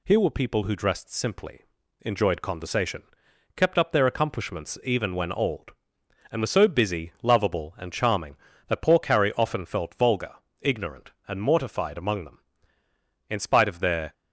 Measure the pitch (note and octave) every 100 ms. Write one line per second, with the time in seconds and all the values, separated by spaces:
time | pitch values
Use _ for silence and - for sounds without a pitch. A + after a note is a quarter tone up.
0 | - G#3+ F#3 - B2+ G#2+ F#2+ G2+ G2+ F2
1 | - - B2 - D#2 - _ _ _ _
2 | A2 G2 G2+ F2 - E2+ F#2 A2 F2+ -
3 | _ _ _ _ _ - F3+ - E3 D#3
4 | C3 - D3+ - - F2 D2+ - - B2
5 | G#2 F2+ F2 - G2+ D2+ - _ _ _
6 | _ _ - A2+ A2 F#3+ G#3+ B2+ G#2 E2+
7 | E2 _ A#2+ A#2 G2+ E2 D#2 - F#2 -
8 | B2 G2 D2+ D2 _ _ _ A2+ - E3
9 | - A#2 G2+ - A2+ G#2 F2 G2+ E2+ _
10 | B2 G2 - - _ _ C#3+ A#2+ F#2 C#2
11 | - _ - G2 A2+ D#3+ B2+ - D#2+ E2+
12 | F#2 G#2+ D2+ - _ _ _ _ _ _
13 | _ _ _ G#2 - B2 G#2 E2+ F2+ E2
14 | D#2 _ _